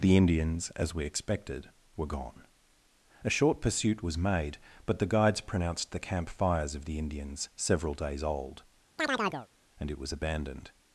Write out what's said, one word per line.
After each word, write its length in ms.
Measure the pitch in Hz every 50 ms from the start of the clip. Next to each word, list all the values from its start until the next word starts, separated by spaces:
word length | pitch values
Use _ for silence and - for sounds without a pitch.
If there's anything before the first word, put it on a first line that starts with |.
The 160 | - 95 92
Indians, 540 | 95 95 87 82 80 80 80 82 85 - -
as 240 | - - 90 82 85
we 100 | 82 73
expected, 640 | 73 - - - - 104 - - - 67 69 - - _ _ _ _ _
were 120 | - 78
gone. 400 | 71 71 69 65 57 - 65 - _ _ _ _ _ _ _ _ _ _ _ _ _ _ - -
A 60 | 113
short 300 | - - 143 151 156 -
pursuit 400 | - 113 - - - 107 110 -
was 160 | - 87 78
made, 420 | 82 90 101 98 87 76 73 71 - - - - - -
but 140 | - 90 -
the 80 | 104 87
guides 320 | 110 107 107 107 104 -
pronounced 500 | - - - 95 87 85 82 - - -
the 80 | - 87
camp 320 | - - 98 90 85 -
fires 460 | - - 98 92 87 80 76 71 71
of 100 | 71 69
the 140 | 78 78 76
Indians 500 | 78 76 76 71 71 71 71 - - - _
several 380 | - - - 98 80 85 78 73
days 280 | - - 71 71 71
old, 400 | 78 76 76 69 67 67 - - - _ _ _ _ _ _ - 320 - 269 226 214 190 170 139 113 _ _ _ _ _ _ -
and 140 | - 73
it 60 | 73 69
was 120 | 67 67
abandoned. 600 | - 71 73 80 80 78 73 69 67 67 - - _ _ _ _